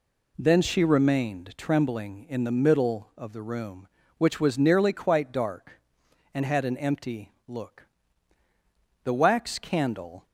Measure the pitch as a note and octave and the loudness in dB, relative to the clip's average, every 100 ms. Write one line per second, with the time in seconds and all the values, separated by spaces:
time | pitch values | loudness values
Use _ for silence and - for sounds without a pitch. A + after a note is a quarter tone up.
0 | _ _ _ - C#3+ E3+ E3+ - E3 C#3+ | _ _ _ -2 2 4 2 0 4 4
1 | C#3 C#3 A#2 F#2+ F#2 - - D#3 C#3 A#2 | 4 2 -4 -10 -16 -14 -2 0 0 -4
2 | G#2 G2 - C3 A#2+ B2 C#3+ C#3+ B2 A2 | -10 -14 -8 -4 -2 2 4 4 2 -4
3 | - - A2 A2 G#2+ A#2+ A2 F#2 G2 _ | -10 -16 -14 -12 -10 -8 -10 -14 -20 _
4 | _ _ D#3+ - D3+ B2 C#3+ F#3 G3+ - | _ _ 0 2 0 4 4 4 2 0
5 | - D#3+ C3+ B2+ A2 F2 - - _ _ | 0 0 0 -4 -4 -8 -20 -20 _ _
6 | _ _ _ C#3 C3+ D3 C3 B2+ C#3+ C#3+ | _ _ _ -6 -2 -2 -2 -4 -4 -4
7 | B2+ A2+ G2 _ - A#2+ G2 - _ _ | -8 -10 -14 _ -14 -12 -12 -18 _ _
8 | _ _ _ _ _ _ _ _ _ _ | _ _ _ _ _ _ _ _ _ _
9 | C3 B2 E3 A#3 - - - F3 C3+ G2 | -6 2 4 4 -4 -12 -4 -2 -2 -4
10 | F2 F2 _ | -10 -18 _